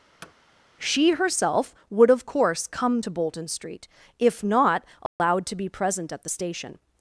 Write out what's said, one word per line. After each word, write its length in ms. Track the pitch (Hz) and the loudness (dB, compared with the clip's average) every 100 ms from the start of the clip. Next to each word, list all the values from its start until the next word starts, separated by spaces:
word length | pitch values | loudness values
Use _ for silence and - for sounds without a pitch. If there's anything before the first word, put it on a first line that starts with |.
| _ _ - _ _ _ _ _ | _ _ -20 _ _ _ _ _
She 300 | - 277 320 | -4 2 4
herself 600 | 320 370 - 170 175 262 _ _ | 4 0 0 0 0 -2 _ _
would 200 | 202 233 | 6 6
of 160 | 254 | 6
course 400 | - - 202 170 | 2 0 0 0
come 380 | - - 247 240 | -8 -2 0 0
to 80 | 220 | -4
Bolton 380 | 170 160 160 165 | -4 -4 -6 -10
Street, 400 | - 165 - - _ - _ | -10 -10 -14 -18 _ -20 _
if 240 | 233 - | 0 0
not 420 | 202 226 262 170 - - | 0 2 4 0 -4 -18
allowed 440 | - - 170 180 185 | -16 -2 0 0 -2
to 80 | |
be 140 | 185 190 | -8 -8
present 440 | - 190 190 160 | -4 -4 -4 -8
at 120 | 143 | -10
the 60 | - | -10
station. 500 | - 175 170 - - _ _ | -8 -8 -8 -14 -16 _ _